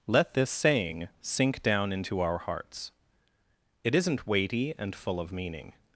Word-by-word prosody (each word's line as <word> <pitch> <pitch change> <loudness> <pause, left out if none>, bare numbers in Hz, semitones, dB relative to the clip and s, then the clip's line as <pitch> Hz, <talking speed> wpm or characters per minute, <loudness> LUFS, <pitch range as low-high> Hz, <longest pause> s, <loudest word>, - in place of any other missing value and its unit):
Let - - +5
this 130 -1 +3
saying 90 - +2
sink 135 -1 +1
down 100 -3 +2
into 95 0 -3
our 85 -1 0
hearts. - - -7 0.9
It 115 - +2
isn't 175 - +2
weighty 110 +8 +1
and 100 -2 -6
full 95 -3 -4
of 85 +1 -7
meaning. 90 -4 -8
100 Hz, 150 wpm, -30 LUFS, 90-130 Hz, 0.9 s, Let